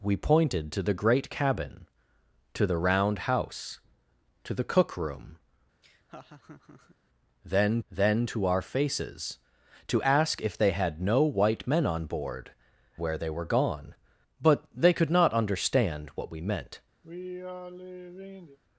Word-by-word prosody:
We 100 -1 0
pointed 150 - +2
to 100 - -3
the 100 +2 0
great 115 +8 +2
cabin, 135 - -3 0.7
to - - +2
the 90 -3 -1
round 95 +3 +2
house, - - -3 0.6
to - - -5
the - - -2
cook - - +2
room, - - -8 2.0
then 105 +5 +2
then 105 +5 +2
to 105 -6 -2
our 90 0 +1
faces, 140 +1 -3 0.5
to - - +2
ask 145 +4 +3
if 110 - -4
they 105 -2 +4
had 85 -4 -2
no 105 +9 +2
white 110 -8 +1
men 155 +4 +2
on 80 -5 -2
board, - - -7 0.4
where 80 -1 -3
they 80 +1 -5
were 85 +2 -5
gone; - - -1 0.5
but 155 -2 +4
they 175 +1 +6
could 165 -2 +1
not 175 -3 +5
understand 100 - 0
what - - -8
we 80 -1 -9
meant. 100 +3 -5
100 Hz, 130 wpm, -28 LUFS, 90-135 Hz, 2.0 s, they